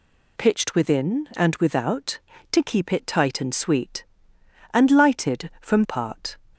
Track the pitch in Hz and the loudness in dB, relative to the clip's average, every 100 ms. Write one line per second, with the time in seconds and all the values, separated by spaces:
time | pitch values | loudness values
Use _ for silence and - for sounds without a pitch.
0 | _ _ _ - 233 - - 175 160 143 | _ _ _ 0 0 0 -2 0 2 0
1 | 143 262 302 - 170 - 165 139 120 254 | 0 -4 -6 0 0 2 0 0 -2 -6
2 | - - _ - _ - - 208 180 - | -8 -12 _ -20 _ -2 0 -2 -2 -4
3 | - 175 139 - 131 - - 139 - - | -2 0 0 -2 -6 -6 -2 -2 -2 -14
4 | - _ _ _ _ _ - 233 262 285 | -18 _ _ _ _ _ -2 2 4 6
5 | 294 - - 123 165 - - 214 214 127 | 4 2 -4 -4 -8 -16 0 0 0 -4
6 | 117 - - - _ | -8 -10 -16 -18 _